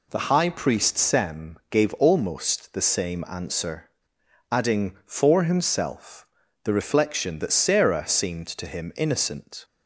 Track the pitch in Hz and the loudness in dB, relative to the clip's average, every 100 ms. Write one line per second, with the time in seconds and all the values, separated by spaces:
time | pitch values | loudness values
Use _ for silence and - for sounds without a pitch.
0 | _ 107 - 139 175 170 139 110 - - | _ -6 2 2 2 0 0 2 0 0
1 | - 135 90 78 80 82 _ 110 107 - | 2 2 0 -6 -12 -16 _ 2 2 4
2 | 147 185 95 71 - - - 95 - - | 4 4 0 -4 -6 -6 -6 -4 -2 -2
3 | 87 87 - 90 90 - 85 80 _ _ | -4 -6 -6 -8 -6 -4 -6 -8 _ _
4 | _ _ _ _ _ 123 117 104 98 - | _ _ _ _ _ 0 2 0 -2 -6
5 | _ - 143 175 170 180 - - 78 58 | _ 2 4 6 4 0 0 -2 -4 -6
6 | - - _ _ _ _ - 101 - 143 | -18 -20 _ _ _ _ -2 -2 2 2
7 | 151 - 95 78 - - - 208 139 80 | 2 -4 -6 -6 -2 0 2 4 4 2
8 | - - 92 82 82 - 78 85 82 - | 0 -2 -2 -6 -10 -10 -8 -8 -8 -4
9 | 156 131 - 73 - - - _ | -2 0 -2 -6 -12 -20 -20 _